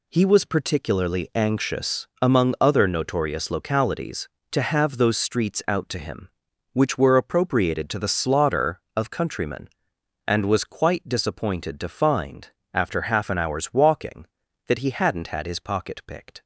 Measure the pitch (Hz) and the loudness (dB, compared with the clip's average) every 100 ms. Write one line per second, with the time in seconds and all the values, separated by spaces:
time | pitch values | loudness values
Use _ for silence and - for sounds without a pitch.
0 | _ 165 190 202 - 156 - 147 - 98 | _ 2 4 4 4 -4 0 -2 0 0
1 | 87 90 82 113 107 107 - - - - | 0 -2 -2 0 0 0 -4 -4 -6 -8
2 | - _ 127 131 127 - 139 139 98 85 | -10 _ 4 4 2 4 4 4 2 2
3 | 80 90 78 78 - 82 - 139 120 - | -2 -2 -2 -4 -4 -6 -2 -2 0 -2
4 | - - - _ _ 143 120 156 151 123 | -8 -10 -14 _ _ -4 0 0 0 2
5 | 120 113 - 120 107 - - 98 - 90 | 2 2 -2 -2 -2 -2 -2 -4 -4 -10
6 | 73 65 87 _ _ _ _ 123 135 - | -8 -12 -16 _ _ _ _ 0 2 4
7 | 131 131 - 175 180 123 87 78 73 - | 6 6 4 -2 2 2 2 0 -4 -4
8 | 104 - 123 139 147 73 67 92 _ - | -2 -2 2 2 4 2 -2 -4 _ -6
9 | 110 - 170 - 78 69 - _ _ _ | -6 -4 -4 -4 -6 -8 -14 _ _ _
10 | _ _ - 104 98 107 - - 160 180 | _ _ -2 0 2 0 0 -2 0 0
11 | - 120 - - 107 90 82 71 87 - | -2 -2 -2 -4 -4 -4 -6 -8 -10 0
12 | 156 127 71 - - _ _ 95 87 92 | 0 0 -4 -12 -20 _ _ -2 0 -2
13 | 101 110 - 90 82 76 - 120 151 156 | 0 -2 0 -2 -2 -4 -2 2 4 2
14 | - - - _ _ _ - - 131 - | -6 -12 -20 _ _ _ -4 -2 -2 0
15 | 180 92 80 78 80 87 - 95 - - | -2 -2 -6 -6 -6 -8 -6 -6 -6 -14
16 | - - - - | -14 -18 -18 -20